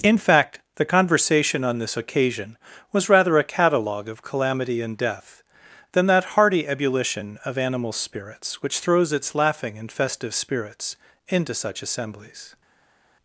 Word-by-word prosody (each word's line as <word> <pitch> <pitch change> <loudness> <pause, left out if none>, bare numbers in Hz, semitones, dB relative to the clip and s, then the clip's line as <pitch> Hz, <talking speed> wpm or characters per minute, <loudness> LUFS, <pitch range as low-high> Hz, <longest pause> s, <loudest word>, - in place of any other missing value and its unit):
In 210 +2 +7
fact, 150 -8 +4 0.2
the 155 - +1
conversation 155 -6 +3
on 120 -1 -1
this 110 -2 -4
occasion 115 -2 -2 0.3
was 200 -2 0
rather 185 -5 +7
a 150 - +5
catalogue 110 - 0
of 110 - -13
calamity 130 -3 -2
and 110 -1 -7
death, - - -5 0.5
than 180 +1 +3
that 185 -1 +3
hearty 195 -7 +4
ebullition 130 -7 -2
of 135 - -6
animal 130 -3 -2
spirits 110 - -7
which - - -1
throws 175 -2 +2
its 145 +1 -3
laughing 150 -7 0
and 110 0 -13
festive 130 -4 -4
spirits 115 -6 -4 0.3
into 180 -4 -1
such - - -5
assemblies. 110 -3 -8
135 Hz, 145 wpm, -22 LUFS, 115-165 Hz, 0.5 s, In